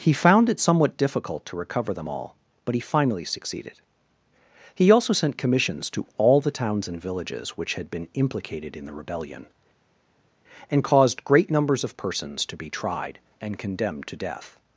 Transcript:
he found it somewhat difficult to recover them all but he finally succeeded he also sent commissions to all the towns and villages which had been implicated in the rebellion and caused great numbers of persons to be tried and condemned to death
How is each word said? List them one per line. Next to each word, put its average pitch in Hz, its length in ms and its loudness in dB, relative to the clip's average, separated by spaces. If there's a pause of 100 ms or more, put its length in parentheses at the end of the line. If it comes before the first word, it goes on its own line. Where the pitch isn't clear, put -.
he 160 120 4
found 208 360 6
it 196 100 -4
somewhat 165 380 2
difficult 110 480 -4
to - 100 -14
recover 104 380 -4
them 80 160 -8
all 69 300 -10 (260)
but 117 100 -4
he 120 60 0
finally 120 460 0
succeeded - 560 -12 (920)
he 185 180 6
also 233 200 6
sent 151 260 0
commissions - 520 0
to - 160 -6 (120)
all 127 220 6
the 143 160 -2
towns 104 320 -2
and 85 140 -8
villages 90 560 -8
which - 160 -6
had - 180 -8
been 85 220 -6
implicated 78 640 -4
in 71 80 -12
the 73 80 -12
rebellion 76 540 -10 (1200)
and 143 120 2
caused 135 420 4
great 147 260 4
numbers 143 340 0
of - 140 -10
persons 73 480 -6
to - 100 -12
be 78 140 -12
tried 71 480 -6 (200)
and 104 200 -6
condemned 95 480 -4
to - 100 -12
death - 400 -10 (200)